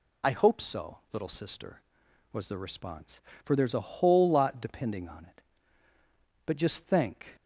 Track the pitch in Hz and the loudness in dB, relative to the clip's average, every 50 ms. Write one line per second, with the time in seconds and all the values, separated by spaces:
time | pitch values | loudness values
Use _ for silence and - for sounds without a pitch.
0 | _ _ _ _ - 139 120 - - 220 - - - - - 101 80 82 - - | _ _ _ _ -2 -2 2 6 4 4 4 4 -8 -8 -8 -8 -10 -10 -14 -18
1 | _ _ - 107 98 92 - - 104 101 - - - 90 - - _ _ _ _ | _ _ -8 -8 -8 -8 -10 -10 -10 -12 -12 -12 -14 -16 -16 -20 _ _ _ _
2 | _ _ _ _ _ _ - 107 95 - 104 92 95 90 - - - 92 82 76 | _ _ _ _ _ _ -8 -8 -6 -6 -8 -8 -8 -10 -10 -10 -10 -10 -10 -12
3 | 76 - - - _ - - - _ - 143 139 135 117 - 117 101 - - - | -14 -18 -20 -20 _ -20 -20 -20 _ 0 2 2 2 0 0 -4 -4 -6 -4 2
4 | - 175 180 180 180 180 160 143 135 135 - 123 - - - - - 113 104 95 | 4 6 8 8 6 6 6 4 4 2 0 -8 -12 -12 -8 -6 -6 -4 -4 -4
5 | 90 82 78 76 85 82 _ - _ _ _ _ _ _ _ _ _ _ _ _ | -8 -10 -12 -16 -18 -20 _ -20 _ _ _ _ _ _ _ _ _ _ _ _
6 | _ _ _ _ _ _ _ _ _ - 156 143 165 160 - - _ - 196 175 | _ _ _ _ _ _ _ _ _ -4 -2 0 0 0 0 -2 _ 2 2 2
7 | 131 95 - _ - - - _ _ | 2 0 -6 _ -20 -20 -20 _ _